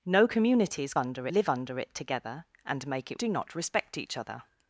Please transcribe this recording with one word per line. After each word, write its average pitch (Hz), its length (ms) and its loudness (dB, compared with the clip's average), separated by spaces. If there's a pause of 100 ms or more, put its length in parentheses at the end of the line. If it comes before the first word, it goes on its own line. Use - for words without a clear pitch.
No 190 220 6
communities 220 720 2
under 127 300 -2
live 185 220 2
under 127 300 -2
it - 160 -8
together 131 500 -6 (200)
and 139 200 -4
make 135 260 -4
it - 100 -6
do 233 120 -2
not 160 260 -2
respect - 420 -4
each - 200 -8
other. 113 260 -10 (280)